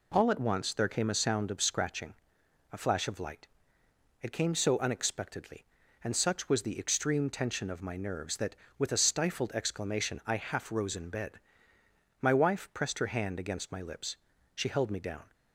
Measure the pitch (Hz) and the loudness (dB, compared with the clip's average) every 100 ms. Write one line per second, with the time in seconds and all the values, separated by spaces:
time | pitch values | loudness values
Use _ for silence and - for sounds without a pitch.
0 | _ 185 233 214 117 95 - - 104 - | _ 4 4 4 2 2 0 0 0 2
1 | 110 104 120 107 101 98 - - 92 - | 0 2 2 2 -2 0 0 0 -2 -2
2 | 78 - _ _ _ _ _ - 131 95 | -10 -14 _ _ _ _ _ -2 2 2
3 | - 107 80 76 - _ _ _ _ _ | 0 -4 -8 -8 -20 _ _ _ _ _
4 | _ _ 113 - 165 160 151 127 127 117 | _ _ -8 0 0 4 4 4 2 0
5 | - - - 95 - - _ _ _ _ | -2 -4 -8 -10 -12 -18 _ _ _ _
6 | 117 - 180 180 - 131 107 90 - - | -2 0 0 0 2 2 2 -4 -2 0
7 | 151 147 143 - 123 - 98 90 92 90 | 2 2 0 0 -2 -2 -4 -4 -6 -4
8 | 98 85 78 - 104 - - - 139 117 | -4 -6 -6 -4 -4 -4 -20 -2 0 4
9 | - - 170 - 123 113 - - 101 107 | 4 4 0 0 -2 -2 -4 -4 -2 -2
10 | - - - 110 - 139 - 113 98 90 | -2 -4 -2 -4 -2 -4 -2 -2 -2 -4
11 | 85 107 101 - _ _ _ _ _ _ | -6 -6 -6 -10 _ _ _ _ _ _
12 | _ _ 131 135 165 196 - - 147 - | _ _ 4 6 4 2 -6 -4 -4 0
13 | 113 113 101 92 92 95 - 95 87 80 | -2 0 -2 -2 -4 -4 -6 -8 -8 -8
14 | - - _ _ _ - 131 143 120 98 | -8 -10 _ _ _ -6 -2 0 0 -2
15 | 87 78 - _ _ | -4 -8 -14 _ _